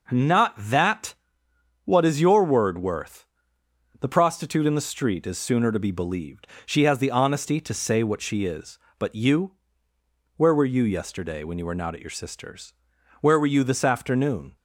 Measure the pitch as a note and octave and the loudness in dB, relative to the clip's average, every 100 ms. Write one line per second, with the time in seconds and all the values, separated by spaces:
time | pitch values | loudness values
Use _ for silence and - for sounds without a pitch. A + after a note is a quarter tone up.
0 | - B2 C#3+ F#3 A3+ - G#2 C3+ F#3 - | -2 0 4 4 2 -2 0 2 2 -2
1 | - - _ _ _ _ _ _ - F3+ | -10 -18 _ _ _ _ _ _ 2 4
2 | E3 C#3+ F3 G#3 F3 B2+ G2+ F2 F#2 E2 | 4 4 4 4 4 2 2 -2 -4 -4
3 | - - _ _ _ _ _ _ _ _ | -8 -20 _ _ _ _ _ _ _ _
4 | C3 F3+ E3+ - D3+ D#3 D3+ D3+ - - | 0 2 2 0 -4 0 0 0 -4 -4
5 | B2+ F2 - F2+ - B2 A#2 G#2+ G2 F2+ | -2 -2 -6 -8 0 0 2 0 -2 -4
6 | F2+ F#2 D2 C2 - - - D3 D3 C3 | -4 -4 -8 -14 -20 -20 -4 2 2 2
7 | C3+ B2 C#3 C#3+ - D3+ - A2+ - A2+ | 0 2 0 0 -4 -6 -4 -8 -2 0
8 | A2+ G#2 - G#2+ F#2+ D#2 - - _ _ | 0 -4 -4 -4 -4 -6 -14 -20 _ _
9 | G#2 G#2+ B2 D3+ F#3+ _ _ _ _ _ | -8 0 2 2 0 _ _ _ _ _
10 | _ _ _ - D#3+ D3 C3+ B2+ A2+ F2+ | _ _ _ 0 2 4 2 2 0 -2
11 | - - E2 D#2 D#2 F2 E2+ F2 E2 E2 | -6 -10 -8 -8 -8 -6 -6 -4 -6 -8
12 | D#2 - - - - - - _ _ _ | -12 -12 -14 -14 -16 -18 -20 _ _ _
13 | _ _ D3 D#3 D3 C#3+ B2+ B2+ C#3 A#2+ | _ _ 2 4 4 2 2 2 0 0
14 | - B2+ C#3+ G#2 C2+ _ | 0 0 0 -4 -10 _